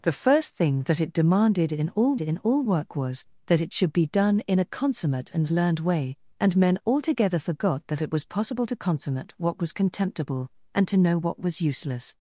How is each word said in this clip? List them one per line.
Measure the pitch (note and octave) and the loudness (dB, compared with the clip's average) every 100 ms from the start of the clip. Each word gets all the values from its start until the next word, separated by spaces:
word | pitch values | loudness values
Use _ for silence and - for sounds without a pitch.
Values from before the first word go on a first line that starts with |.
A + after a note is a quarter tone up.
The | E3+ | -2
first | D3 B3+ D4 D4+ | 0 2 2 0
thing | _ D#3+ C3+ | _ 0 0
that | C3 D#3+ | 0 0
it | D#3+ | 0
demanded | - D#3+ F#3+ A3 F#3+ D#3+ | 2 4 4 2 2 0
in | D3+ D#3 | -2 -2
all | - B3+ C4 | 0 0 0
in | D#3 D#3+ | -2 -2
all | A3 C#4 | 0 0
work | A#3+ E3+ - C#3+ | 0 -2 -2 -4
was, | C3 C3 - - - | -4 -6 -10 -20 0
that | E3 | 0
it | D#3+ | 2
should | - F3+ | -2 0
be | F3 D#3+ | 2 2
done | G3+ G3+ G#3 - | 2 2 0 2
in | F#3+ | 0
a | |
consummate | F3+ - C#4 B3+ D3+ C3 - | 0 -2 -2 0 -2 -2 -4
and | E3 D3+ | -4 0
learned | E3+ F3 D#3+ | 2 2 0
way; | E3 E3+ C3 C#3 - _ | 0 0 -2 -8 -18 _
and | G3+ F3+ | 2 4
men | F3+ F3+ - | 4 2 0
altogether | C#4 C#4+ C#4+ G3 E3+ | 0 0 0 0 0
forgot | - D#3 G3 C3+ - | -4 -2 -2 -2 -4
that | D3 | -4
it | D3+ | -2
was | D#3 | -4
possible | - F#3+ A3 A#3 | -4 -4 -4 -4
to | A#3+ A#3+ | -4 -4
consummate | F3+ D#3 - C3 - - | -2 -2 -2 -6 -8 -4
what | E3+ - | -4 -2
was | E3+ | -6
contemptible, | - G3 - F#3 - D3 C3 B2+ - - | -2 -2 0 -4 -4 -6 -6 -8 -14 -6
and | - G3 | -2 2
to | G3 | 4
know | F3 E3+ | 4 2
what | E3+ - | -2 -4
was | F3+ - | -6 -2
useless. | D#3+ C#3 C#3+ B2 - - _ | -2 -2 -6 -8 -10 -16 _